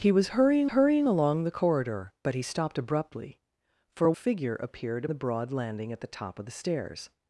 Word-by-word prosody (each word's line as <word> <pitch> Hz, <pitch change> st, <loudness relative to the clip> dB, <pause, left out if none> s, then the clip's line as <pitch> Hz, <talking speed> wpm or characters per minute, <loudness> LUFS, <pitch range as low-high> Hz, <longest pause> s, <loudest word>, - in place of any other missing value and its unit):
He 205 Hz, -, +6 dB
was 195 Hz, -1 st, +4 dB
hurrying 280 Hz, +3 st, +5 dB
hurrying 280 Hz, +1 st, +5 dB
along 155 Hz, -6 st, +3 dB
the 165 Hz, -, -1 dB
corridor, 125 Hz, -, 0 dB
but 135 Hz, -2 st, -2 dB
he 130 Hz, -, -2 dB
stopped 155 Hz, +4 st, -3 dB
abruptly, 150 Hz, +3 st, -4 dB, 0.6 s
for 165 Hz, -, +4 dB
a 165 Hz, -, +7 dB
figure 160 Hz, -, -2 dB
appeared 120 Hz, +2 st, -6 dB
the 160 Hz, -, -2 dB
broad 120 Hz, -3 st, -3 dB
landing 115 Hz, -4 st, -5 dB
at -, -, -13 dB
the -, -, -9 dB
top 100 Hz, -3 st, -10 dB
of 105 Hz, -, -9 dB
the 120 Hz, -, -14 dB
stairs. 160 Hz, -2 st, -5 dB
150 Hz, 195 wpm, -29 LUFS, 120-180 Hz, 0.6 s, a